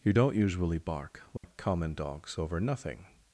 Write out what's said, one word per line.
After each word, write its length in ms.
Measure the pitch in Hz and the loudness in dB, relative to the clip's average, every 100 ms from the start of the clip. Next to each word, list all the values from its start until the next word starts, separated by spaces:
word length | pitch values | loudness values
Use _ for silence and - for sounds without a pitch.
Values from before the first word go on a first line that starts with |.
You 100 | 107 | 6
don't 220 | 104 135 | 6 6
usually 440 | 107 101 90 87 82 | 4 2 2 0 0
bark 460 | - 78 71 - - | -4 -6 -8 -16 -14
like 240 | - - - | -14 -14 -6
common 360 | - 87 80 | -2 0 -2
dogs 440 | 78 73 76 - - | -4 -8 -8 -10 -6
over 200 | 80 85 | -4 -2
nothing!" 580 | 117 139 78 - 90 _ _ | -2 -4 -8 -12 -16 _ _